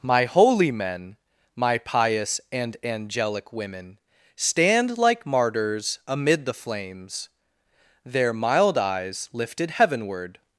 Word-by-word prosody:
My 125 -1 +4
holy 180 - +6
men, 95 -3 -7 0.4
my 120 -1 +1
pious 110 -3 0
and 120 -3 -4
angelic 110 -2 -4
women, 95 -3 -11 0.4
stand 235 +8 +3
like 235 -4 +3
martyrs 110 -5 -1
amid 145 +2 +1
the 125 - -3
flames, 95 -5 -9 0.7
their 125 -2 0
mild 180 - +3
eyes 95 -1 -4
lifted 120 +8 -5
heavenward. 100 - 0
115 Hz, 110 wpm, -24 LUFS, 100-135 Hz, 0.7 s, holy